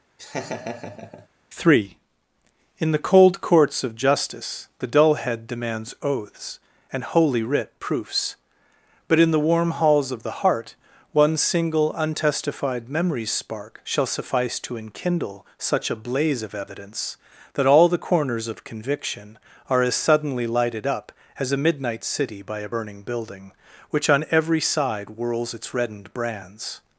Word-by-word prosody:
Three, 100 -3 +4 0.8
In 160 -1 0
the 150 -1 0
cold 190 0 +8
courts 155 -5 +4
of 115 -3 -4
justice 135 +4 -1
the 125 - -3
dull 150 +4 +6
head 115 -5 -4
demands 115 -1 -5
oaths, 135 -8 -5 0.3
and 130 -2 -5
holy 145 -8 +3
writ 130 +6 -2
proofs; - - -2 0.7
but 160 0 +5
in 165 0 +7
the 155 -1 +3
warm 170 +2 +2
halls 150 -4 +3
of 120 -4 -6
the - - -7
heart - - +1 0.4
one 150 +1 +5
single, 160 -1 +2
untestified 145 -5 -2
memory's 150 -7 -1
spark - - -5
shall - - 0
suffice 125 -1 -2
to 120 - -7
enkindle 110 - -5
such - - -1
a - - -2
blaze 125 +3 -1
of 105 - -10
evidence, 100 +1 -7 0.4
that 140 - +1
all 150 +6 +9
the 175 0 0
corners 130 -12 0
of 115 - -9
conviction 110 -3 -6 0.3
are 125 -1 +3
as 125 -1 +2
suddenly 150 -6 +2
lighted 120 -2 -1
up - - -3 0.3
as 135 0 -2
a 140 +1 0
midnight 135 -8 0
city 110 -9 -3
by 105 +1 -7
a 105 - -8
burning 105 -3 -7
building, 100 -5 -8 0.4
which 150 +1 0
on 145 +1 +5
every 160 0 +3
side 110 -12 0
whirls 120 +2 -4
its 115 - -9
reddened 105 -6 -4
brands. 110 -4 -6
125 Hz, 145 wpm, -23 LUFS, 115-155 Hz, 0.8 s, all